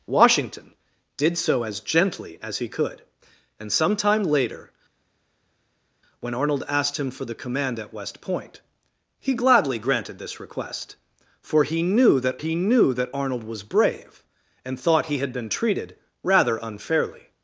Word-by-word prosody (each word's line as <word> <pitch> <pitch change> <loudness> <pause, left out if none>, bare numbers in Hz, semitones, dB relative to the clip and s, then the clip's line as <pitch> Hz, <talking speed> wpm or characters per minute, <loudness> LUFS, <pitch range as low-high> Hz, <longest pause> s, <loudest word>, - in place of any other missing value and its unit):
Washington - - +4 0.4
did 160 +4 +1
so 155 -8 +1
as 105 -2 -5
gently 165 - 0
as - - -4
he - - -4
could, - - -4 0.6
and 105 -1 -9
some 160 - +3
time 210 +1 +2
later, 145 - -1 1.5
when 120 0 -5
Arnold 145 +2 0
asked 145 +1 0
him 135 -3 -2
for 130 - -8
the 115 - -7
command 130 -1 -3
at 110 0 -10
West 100 -2 -9
Point, 185 -1 -6 0.6
he 270 - -1
gladly 235 - +4
granted 120 -1 -2
this - - -9
request; - - -8 0.5
for 155 -1 +3
he 165 +3 -2
knew 195 - +5
that 130 0 -1
he 160 +1 -3
knew 190 - +4
that 125 0 -3
Arnold 135 -3 -3
was 110 -2 -8
brave, 105 - 0 0.4
and 130 0 -6
thought 160 +4 +3
he 145 -2 -1
had 135 -1 -3
been 120 -3 -6
treated 220 - -1 0.3
rather 185 -11 +4
unfairly. 110 -3 -3
140 Hz, 155 wpm, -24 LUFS, 120-170 Hz, 1.5 s, knew